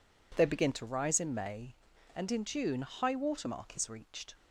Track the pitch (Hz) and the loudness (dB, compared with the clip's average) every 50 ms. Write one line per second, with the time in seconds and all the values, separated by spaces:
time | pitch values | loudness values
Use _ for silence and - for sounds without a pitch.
0 | _ _ - - - - - - 165 147 151 - 160 139 - - 123 110 131 131 | _ _ -20 -20 -20 -6 4 4 6 6 6 4 4 4 4 0 -4 -2 -2 0
1 | 139 156 156 - 175 156 127 107 98 101 104 107 120 131 - _ - - - - | 2 2 2 2 2 0 0 -2 -2 -2 -6 -8 -10 -12 -14 _ -20 -20 -20 -20
2 | - - - - 185 190 240 226 214 - - 294 269 170 131 127 135 - - - | -20 -10 -6 -4 -2 0 0 -2 -2 -2 -2 0 0 2 2 0 -2 -4 -2 0
3 | 247 262 269 254 277 294 302 - - 233 208 - - - - - - - 226 - | 0 2 2 2 0 0 -2 -2 -4 -4 -6 -6 -8 -10 -6 -6 -6 -4 -6 -12
4 | 110 _ - - - - - - - - | -12 _ -12 -12 -12 -12 -16 -20 -20 -20